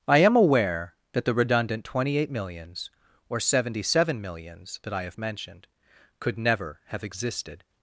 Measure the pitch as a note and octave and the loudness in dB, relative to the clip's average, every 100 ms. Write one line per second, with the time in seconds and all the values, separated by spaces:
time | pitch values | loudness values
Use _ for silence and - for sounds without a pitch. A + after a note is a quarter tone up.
0 | - D3 F#3+ A#3+ F3+ C3 G2 E2+ F2 _ | 6 6 8 8 6 6 2 -2 -8 _
1 | _ B2+ B2 A#2 A#2+ A#2+ A2 A2 - B2+ | _ -2 0 2 2 2 0 -6 -4 -2
2 | C#3 C#3+ D3+ C3 F#2+ E2+ E2 F#2 - _ | 0 -2 -2 -4 -6 -10 -14 -14 -18 _
3 | _ _ _ A#2 - C3 A#2 G#2+ F#2+ D#3+ | _ _ _ -4 2 2 0 -4 0 2
4 | E3 A#2+ G2+ E2 E2 E2+ F2+ - G#2+ G2 | 2 -2 -8 -10 -14 -16 -16 -12 -6 -6
5 | F2+ - A2 G#2 - F2+ - _ _ _ | -6 -6 -8 -8 -12 -16 -20 _ _ _
6 | _ _ C#3+ A2+ A#2 A2 E2 - _ G#2+ | _ _ -6 -2 0 0 -2 -12 _ -8
7 | G#2 - A#2+ - - - _ _ | -8 -6 -6 -6 -10 -16 _ _